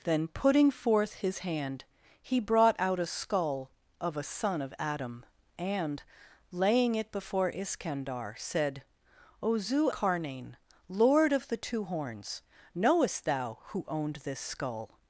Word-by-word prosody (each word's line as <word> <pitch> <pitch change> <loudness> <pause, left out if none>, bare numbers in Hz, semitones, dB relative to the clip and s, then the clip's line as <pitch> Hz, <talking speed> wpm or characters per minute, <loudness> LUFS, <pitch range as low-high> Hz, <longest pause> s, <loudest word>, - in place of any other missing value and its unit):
Then 160 -1 +1
putting 280 - +6
forth 220 -5 +2
his 190 -1 -2
hand 145 -7 -4 0.4
he 255 -1 +1
brought 225 0 +6
out 185 0 +1
a 175 - +1
skull 155 -7 -2 0.3
of 170 -3 -3
a 145 - -3
son 185 +2 -2
of 135 -1 -7
Adam 130 -5 -5 0.3
and, 175 -6 -3 0.5
laying 225 +6 +3
it 220 0 -3
before 190 -2 -1
Iskandar, 135 - -5
said, 145 -4 -2 0.6
"O 225 +1 +2
Zu 265 +9 +2
Karnayn, 150 - -2 0.3
Lord 270 +11 +6
of 275 -2 +1
the 230 - -1
Two 225 -2 -4
Horns, 140 - -6 0.3
knowest 270 - +3
thou 125 -5 -2
who 190 -4 -5
owned 150 -1 -3
this 140 -3 -5
skull?" 115 -6 -6
180 Hz, 140 wpm, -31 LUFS, 140-220 Hz, 0.6 s, putting